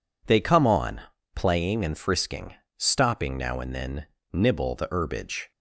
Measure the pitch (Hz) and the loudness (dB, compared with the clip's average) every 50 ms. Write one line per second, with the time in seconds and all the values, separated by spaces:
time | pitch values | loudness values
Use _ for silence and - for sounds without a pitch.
0 | _ _ _ _ _ - 113 110 - - 170 165 143 117 104 76 60 55 52 - | _ _ _ _ _ 2 2 2 4 4 4 6 6 6 4 4 2 -4 -8 -10
1 | - - _ _ _ _ _ - - 95 87 87 85 92 107 117 98 78 78 - | -16 -18 _ _ _ _ _ -2 0 2 2 2 2 0 -2 -2 -2 -4 -4 -4
2 | - - 92 - - - - 90 92 92 - _ _ _ _ _ - - - - | -2 0 0 0 -2 -4 -8 -10 -10 -14 -16 _ _ _ _ _ -4 -2 2 2
3 | 135 120 113 - - 67 65 65 64 62 62 64 64 65 64 65 64 65 69 73 | 2 2 2 -2 -4 -4 -4 -4 -4 -4 -4 -6 -6 -6 -6 -6 -6 -6 -6 -8
4 | - _ _ _ _ _ - 82 101 127 - 71 65 64 62 - 80 - - 90 | -8 _ _ _ _ _ 0 2 2 2 2 2 -2 -4 -2 -4 -6 -4 -2 -2
5 | 82 69 - 53 50 - - - - _ _ _ | -2 -2 -4 -8 -6 -8 -10 -10 -10 _ _ _